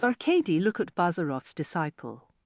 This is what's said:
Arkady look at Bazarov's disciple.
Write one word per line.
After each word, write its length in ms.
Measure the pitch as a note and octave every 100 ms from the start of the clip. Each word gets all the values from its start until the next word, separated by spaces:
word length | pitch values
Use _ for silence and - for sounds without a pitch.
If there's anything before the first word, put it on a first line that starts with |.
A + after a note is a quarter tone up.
Arkady 560 | B3 A#3+ - F4+ - D#3+
look 200 | G3+ -
at 160 | -
Bazarov's 580 | - F3 E3+ D#3 C3 -
disciple. 760 | - D3+ F3 D3+ - A#2+ A#2 _ _